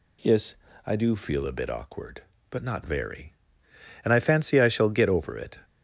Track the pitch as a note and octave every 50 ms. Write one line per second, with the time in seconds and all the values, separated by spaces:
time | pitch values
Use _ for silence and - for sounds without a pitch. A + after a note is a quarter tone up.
0 | _ _ _ _ - B2 A2+ G#2 - - - _ _ _ - - _ - G#2+ G#2
1 | A#2 A#2 A2+ G#2 - - D2 C#2 C#2 C2+ B1+ B1+ B1+ B1 A#1 A1+ A#1 _ - -
2 | - - - - - _ _ _ _ _ - B2 - B2+ A2 D#2 - - D2+ C#2
3 | A1+ G1+ - - D2+ - _ _ _ _ _ _ _ _ _ - - - - -
4 | - G#2 A#2 A#2+ - - D#3 D#3 D3+ - - C3+ B2 A#2 - - A2 G#2+ G#2 A#2+
5 | A2+ F#2 F#2+ E2 D2 - A#1 - - - - - _ _ _ _